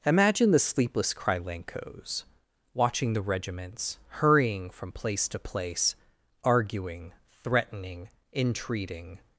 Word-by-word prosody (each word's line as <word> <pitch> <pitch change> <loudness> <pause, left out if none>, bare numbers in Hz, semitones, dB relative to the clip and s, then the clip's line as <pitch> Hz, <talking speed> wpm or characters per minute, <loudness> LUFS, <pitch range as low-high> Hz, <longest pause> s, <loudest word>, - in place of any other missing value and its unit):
Imagine 200 +8 +6
the 165 - +8
sleepless 130 -3 +1
Krylenkos, 85 -1 -5 0.5
watching 120 -1 +1
the 110 - -1
regiments, 95 -2 -5
hurrying 120 -12 +3
from 90 - -12
place 105 -1 -1
to - - -7
place, 85 -1 -1 0.5
arguing, 95 -8 0 0.2
threatening, 95 -2 -3 0.2
entreating. 110 - -4
100 Hz, 95 wpm, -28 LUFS, 90-125 Hz, 0.5 s, the